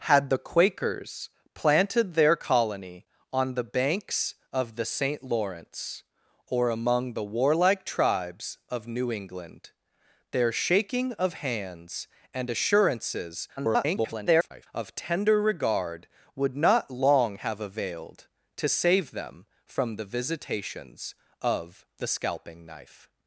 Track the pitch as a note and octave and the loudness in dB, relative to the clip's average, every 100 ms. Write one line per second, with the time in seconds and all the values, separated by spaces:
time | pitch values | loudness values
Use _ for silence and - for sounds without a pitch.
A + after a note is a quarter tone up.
0 | - C#3+ C#3 C3 - E3+ G3 - A#2 - | 6 4 4 -2 2 4 4 2 -4 -4
1 | - - - _ _ - D#3 D3+ G3+ A#3+ | -10 -12 -14 _ _ 0 4 4 4 0
2 | G3 D#3+ D3+ E3 - B2 A2+ G2 F#2 F2+ | 0 4 4 4 4 4 4 -2 -8 -12
3 | _ _ _ C3 C3 B2 A#2 B2+ C3+ F#3+ | _ _ _ -2 0 -2 -2 0 0 -2
4 | - - - - _ C3 A#2+ A2 A2 - | -2 -4 -4 -8 _ -4 -2 -4 -2 0
5 | C#3 D3 C3 A#2 G2+ E2+ - - - - | -2 -4 -2 -2 -2 -6 -12 -10 -10 -12
6 | _ _ _ _ _ B2 A#2+ A2+ A#2 B2 | _ _ _ _ _ 0 2 2 2 0
7 | B2+ A2+ G#2 A2 C3+ D#3+ F3+ G3+ - - | 0 -4 -4 0 2 4 4 2 -4 0
8 | C3 G2 F2+ F2+ - - _ B2 A2+ A#2 | 2 2 -4 -8 -10 -12 _ -6 -4 -2
9 | B2 A2 F#2+ F#2 E2+ E2+ - _ _ _ | -2 -2 -6 -10 -10 -14 -20 _ _ _
10 | _ _ _ B2+ A#2+ - - F#3 G#3+ B3 | _ _ _ 0 2 0 2 2 2 -2
11 | B3+ A#3 F3+ - C#3 A2+ F#2+ E2+ F2 - | -4 -2 -4 -2 -4 -4 -4 -8 -10 -12
12 | - _ _ C3 B2 A#2 - G#3 F#3 A#2+ | -12 _ _ -6 -4 -2 2 4 4 2
13 | - A2 E2+ E2+ - - C3+ A2+ D#3 E3+ | -4 -4 -6 -8 -10 -2 2 2 2 0
14 | A2 A2 G#2 D#3+ - B1+ - - G#2+ - | -2 -2 2 2 2 -12 -10 -8 -6 -10
15 | - F3 G#3 G#3+ G#3 F3 B2 G#2 F2 E2+ | -2 0 4 4 2 0 0 0 -2 -8
16 | - _ _ - C#3 C3 E3 A#3 - B2+ | -14 _ _ -2 -2 4 4 4 0 2
17 | C3+ C#3+ A2+ G2 A#2+ G#2 G2+ G#2 G2 E2 | 4 4 2 -2 -6 -4 -6 -4 -4 -6
18 | E2 E2 - _ _ - D3 - F3 F#3+ | -10 -16 -20 _ _ -4 0 2 4 2
19 | D#3 G#2+ C#2+ D#2 - _ _ - A#2+ G#2+ | 0 -8 -10 -14 -20 _ _ -2 -2 -4
20 | G2+ A#2+ C3 D#3+ - G#2+ - F2 C2+ A1+ | -4 -4 -2 -6 -4 -6 -6 -12 -14 -12
21 | - - _ _ B2 G#2 E2+ F#2 _ _ | -14 -14 _ _ -2 -2 -4 -16 _ _
22 | B2 - A2 E2+ - E2 E2 D#2 B1+ - | -4 -2 -2 -6 -10 -16 -16 -16 -18 -20
23 | - _ | -20 _